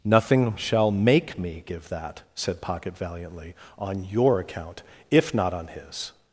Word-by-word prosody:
"Nothing 110 Hz, +2 st, +5 dB
shall 110 Hz, +1 st, +2 dB
make 125 Hz, -, +4 dB
me 85 Hz, -3 st, -7 dB
give 85 Hz, -3 st, -11 dB
that," -, -, -9 dB
said -, -, -4 dB
Pocket 90 Hz, -1 st, -7 dB
valiantly; 85 Hz, -2 st, -11 dB, 0.2 s
"on 95 Hz, -2 st, -6 dB
your 115 Hz, +3 st, +3 dB
account, 90 Hz, -, -11 dB, 0.3 s
if 155 Hz, +1 st, +5 dB
not 90 Hz, -1 st, +1 dB
on 85 Hz, -2 st, -8 dB
his!" -, -, -10 dB
95 Hz, 150 wpm, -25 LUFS, 90-115 Hz, 0.3 s, Nothing